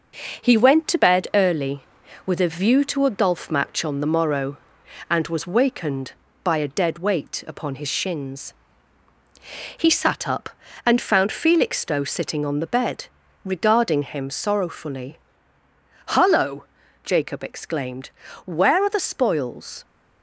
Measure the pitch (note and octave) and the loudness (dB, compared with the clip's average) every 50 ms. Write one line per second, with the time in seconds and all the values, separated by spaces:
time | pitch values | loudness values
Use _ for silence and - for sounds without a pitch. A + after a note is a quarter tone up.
0 | _ _ - - - - - - - A#3+ A#3+ G#3+ G#3+ C4 D4+ D#4+ - - - - | _ _ -18 -14 -12 -12 -14 -2 4 4 6 8 8 6 6 6 2 0 0 4
1 | G#3+ F3+ F3+ F#3 F3+ - - G#3 F#3+ F#3 E3+ D3+ C#3 C3+ C#3 C#3 - _ _ _ | 4 4 4 4 0 0 2 2 2 2 2 0 -2 -2 -4 -6 -10 _ _ _
2 | _ - - - - - F3+ D3+ F3+ E3+ D#3+ E3+ F#3+ A3 B3+ C#4 C#4+ - - C#4 | _ -20 -20 -10 -4 -4 0 0 0 0 0 0 2 4 4 4 2 0 0 0
3 | C#4 C4+ G3+ - G#3+ F#3 F3 - - - D#3+ C#3+ - - - - - D#3 C#3+ C#3 | 0 0 2 2 0 0 0 -2 -4 -2 0 0 0 0 -4 -6 -4 -2 -2 -2
4 | D3 D#3 D#3+ E3 E3 D#3 D3 C#3 C3+ C3+ C#3+ - _ _ _ _ _ - - - | 0 0 2 2 2 0 0 -2 -2 -4 -8 -10 _ _ _ _ _ -20 -20 -20
5 | - _ E3+ E3 D#3+ - E3 D3+ - F3+ F3 A#3 C4+ - _ - - D3+ C#3 C3+ | -4 _ 0 0 0 -2 -4 -4 -4 0 2 2 2 2 _ -4 -4 -4 -4 -4
6 | C3 - - _ _ _ _ _ _ F#3 E3 D#3 D3+ D3 - - F3+ E3 D#3 - | -6 -10 -12 _ _ _ _ _ _ -2 0 0 -2 -2 0 0 0 0 0 -2
7 | E3+ G#3 G3 D#3 - - - - - - D3+ - - C#3+ C3+ B2+ D3 C#3 - - | -2 0 0 0 -2 -6 -12 -10 -10 -12 -12 -8 -6 -6 -6 -6 -6 -6 -4 -4
8 | - F#3+ F3 D3+ C#3 C3+ C3+ C#3 - - - _ _ _ _ _ _ _ _ _ | -4 -4 -4 -4 -6 -8 -8 -10 -10 -12 -14 _ _ _ _ _ _ _ _ _
9 | _ _ _ _ _ _ _ - - - - - - - - - - E4 - - | _ _ _ _ _ _ _ -20 -20 -16 -14 -14 -14 -14 -6 0 2 2 2 2
10 | - G3 - - - D3 B2+ - _ - - _ - - - - _ A#3+ A#3+ A#3+ | 0 0 -2 -2 -4 -4 -4 -4 _ -12 -18 _ -20 -20 -20 -2 _ 2 2 2
11 | - - A3 F#3+ F#3+ G3 - - - D#4+ E4+ E4 - - - - - - D#3 C#3+ | 2 2 2 2 2 2 -2 0 2 2 4 4 2 0 -2 -4 -2 -2 -2 -2
12 | C#3+ - - - E3+ - - D3+ D3 C#3+ C#3+ D3 D#3+ - - B3 B3 D#3+ - - | -2 -2 -2 -4 -4 -4 -2 -2 -2 -2 -2 -2 -2 0 -2 -2 0 -2 -4 -6
13 | - - _ _ _ _ _ _ _ F#3+ F#3+ E3+ - G#3+ A3 A#3 A#3 - D#3+ C#3+ | -12 -18 _ _ _ _ _ _ _ -6 -6 0 2 4 4 4 4 2 2 0
14 | C#3+ - - C#3+ C3+ C3+ - - - G#3 G#3 G#3 F#3 E3+ - - - D#3 C3+ C3 | 0 -2 -6 -6 -6 -4 -4 -2 -2 0 0 0 -2 -4 -6 -10 -8 -8 -8 -8
15 | B2+ C3+ D3 _ _ _ _ _ _ _ _ _ _ _ _ _ _ _ _ _ | -8 -10 -12 _ _ _ _ _ _ _ _ _ _ _ _ _ _ _ _ _
16 | _ - - B3+ E4+ G4+ F4 G3+ C#3 C#3+ C#3 C3+ - _ _ _ _ _ _ _ | _ 0 2 4 4 6 4 2 2 -2 -4 -12 -16 _ _ _ _ _ _ _
17 | _ - F#3 E3 D3 - D3 C3+ - - - - - _ E3+ D3 C3 B2+ B2+ C3 | _ 0 0 0 0 0 -8 -8 -8 -10 -10 -10 -8 _ -4 -4 -4 -4 -6 -10
18 | C3 - _ _ - - - - - - E3+ D3+ F#3 A#3 D#4 F#4 G4+ G4+ - F#4+ | -12 -14 _ _ -20 -20 -20 -16 -10 -6 0 4 4 4 6 4 2 0 0 0
19 | - - - - C4 A3 F3 D3+ C3 B2 - - - - - - - _ _ _ | -2 -2 0 0 0 2 2 0 -2 -4 -8 -10 -12 -12 -12 -12 -14 _ _ _
20 | _ _ _ _ | _ _ _ _